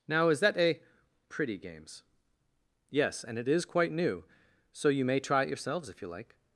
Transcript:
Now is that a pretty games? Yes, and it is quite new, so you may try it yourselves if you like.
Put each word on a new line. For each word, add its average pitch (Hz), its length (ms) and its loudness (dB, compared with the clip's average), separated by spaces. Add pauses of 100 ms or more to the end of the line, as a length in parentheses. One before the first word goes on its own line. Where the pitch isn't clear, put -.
Now 160 220 4
is 147 100 4
that 202 180 4
a 170 240 2 (480)
pretty 120 280 -2
games? 80 460 -16 (880)
Yes, 131 340 0
and 117 160 -8
it 120 80 -4
is 165 180 2
quite 170 260 0
new, 147 340 -2 (460)
so - 180 0
you 139 160 2
may 131 140 2
try 135 240 0
it 139 40 -2
yourselves 143 420 -6
if 90 120 -16
you 98 60 -8
like. 87 280 -12 (200)